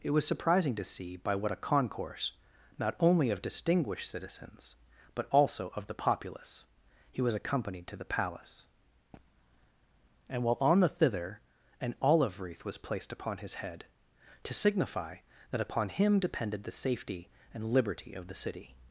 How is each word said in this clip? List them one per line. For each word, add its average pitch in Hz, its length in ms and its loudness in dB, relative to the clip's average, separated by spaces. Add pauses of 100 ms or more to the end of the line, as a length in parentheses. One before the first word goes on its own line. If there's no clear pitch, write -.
It 147 80 -2
was 147 140 4
surprising 165 500 2
to 104 80 -4
see 90 320 -8
by 101 200 0
what 101 160 0
a 92 100 -4
concourse, 120 680 -2 (480)
not 110 200 0
only 165 300 6
of 101 120 0
distinguished 156 680 0
citizens, 90 680 -10 (380)
but 117 160 -2
also 135 460 4
of 98 120 -6
the - 60 -8
populace, - 720 -4 (460)
he - 100 -4
was 123 120 2
accompanied 101 540 -4
to 98 100 -10
the 98 80 -10
palace; - 600 -4 (1600)
and 123 160 -4
while 120 160 4
on 156 200 6
the 185 100 6
thither 104 520 0 (400)
an 120 200 -4
olive 135 380 4
wreath 92 240 -10
was 98 140 -4
placed - 340 -6
upon 101 280 -6
his 101 160 -8
head, 85 320 -10 (560)
to - 100 -6
signify 107 640 0 (340)
that 117 80 -2
upon 110 300 0
him 208 300 4
depended 107 440 -2
the - 80 -6
safety 113 580 -4 (220)
and 110 200 -4
liberty 107 420 0
of 92 140 -8
the 92 80 -12
city. - 420 -6 (140)